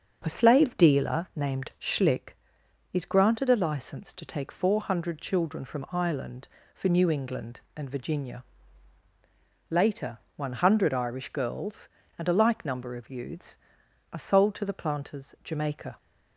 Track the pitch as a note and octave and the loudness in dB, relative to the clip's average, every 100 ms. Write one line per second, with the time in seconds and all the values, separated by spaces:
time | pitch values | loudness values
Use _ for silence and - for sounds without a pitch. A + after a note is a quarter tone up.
0 | _ _ D#3+ - A#3 C4 C#4+ - D#3+ C#3 | _ _ -8 6 8 8 4 6 6 6
1 | C3 C3+ F3+ - C#3+ C3+ C3 _ - - | 0 -4 -6 -4 -2 -2 -6 _ -8 2
2 | F3+ C3 - _ _ _ _ _ _ F#3 | 2 2 -6 _ _ _ _ _ _ -6
3 | - F#3+ G3+ A3+ B3+ A#3+ E3+ D3 - C3+ | 2 4 4 2 2 2 2 -2 -6 -12
4 | - - - D3+ C3+ - F#3 G#3 - F3 | -12 -16 -8 -6 -8 -2 0 0 0 -2
5 | E3+ D#3 - F#3 E3 D3 C3+ C#3+ - F3+ | -2 -8 -2 -2 0 -6 -8 -8 -6 -4
6 | F3 C#3+ B2+ B2 - _ _ _ F#3 F3 | -2 -4 -6 -12 -16 _ _ _ 2 4
7 | F3+ D3 C3 B2 A#2+ A#2 _ - C3+ C3+ | 4 2 -2 -6 -8 -14 _ -10 -6 -6
8 | C#3+ D3 C3 B2 - _ - - - _ | -2 -2 -4 -10 -16 _ -20 -20 -20 _
9 | _ _ _ _ _ _ _ E3 G#3+ G3+ | _ _ _ _ _ _ _ 2 2 0
10 | A#2+ A#2 _ - C3+ B2 F3+ G#3+ F3 C3 | -8 -10 _ -8 -8 2 4 4 2 0
11 | A#2+ B2+ - C#3+ A#2+ B2+ F3+ - - _ | -4 -6 -8 -4 -4 -4 -8 -10 -20 _
12 | _ - E3+ F3+ A3+ A3+ D3 B2+ B2 B2 | _ -6 0 4 4 2 -4 -6 -6 -10
13 | - C3 B2+ E3+ - - _ _ _ _ | -8 -8 -8 -10 -12 -20 _ _ _ _
14 | _ D#3+ - G3 G#3 - G3 G3 E3 D3 | _ -10 2 4 4 0 -6 -4 -4 -4
15 | C#3+ C#3+ C#3 - - D3+ D3+ D3 C3 - | -6 -12 -14 -16 -8 -2 -2 -4 -10 -14
16 | _ _ _ | _ _ _